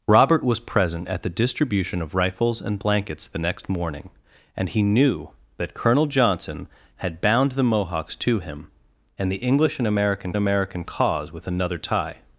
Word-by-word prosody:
Robert 110 +10 +7
was 120 -3 +2
present 90 -7 -1
at 95 -1 -4
the - - -2
distribution 100 - 0
of 80 +1 -7
rifles 95 +6 +1
and 105 -1 -4
blankets 105 0 -1
the - - -7
next 85 +2 -3
morning, 85 -6 -4 0.5
and 95 - -2
he 110 - +1
knew 120 +7 +3 0.3
that - - -5
Colonel 130 +6 +3
Johnson 125 - +1 0.3
had 85 -2 -6
bound 130 +6 +4
the 135 0 0
Mohawks 95 -9 0
to 120 -4 +1
him 75 -4 -11 0.5
and 95 -1 -1
the 95 - -1
English 135 +8 +2
and 120 - 0
American 100 -3 0
American 100 -3 0
cause - - -1
with - - -13
another 90 -1 -2
tie. - - -2
100 Hz, 170 wpm, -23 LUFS, 90-120 Hz, 0.5 s, Robert